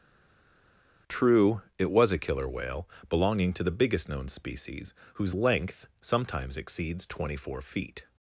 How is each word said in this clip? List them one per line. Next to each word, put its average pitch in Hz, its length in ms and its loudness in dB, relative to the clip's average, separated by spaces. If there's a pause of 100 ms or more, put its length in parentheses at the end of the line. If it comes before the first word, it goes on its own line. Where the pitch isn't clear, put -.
(1080)
True, 110 540 6 (160)
it 87 140 0
was 110 180 8
a 87 80 2
killer 67 300 -4
whale, 64 400 -8 (220)
belonging 90 440 2
to 90 100 -6
the 80 80 0
biggest 107 380 0
known 65 180 -6
species, - 640 -12 (220)
whose 92 200 -2
length 98 540 0 (140)
sometimes 71 580 -2
exceeds 82 480 -4
twenty - 300 -6
four 65 260 -8
feet. - 420 -8 (240)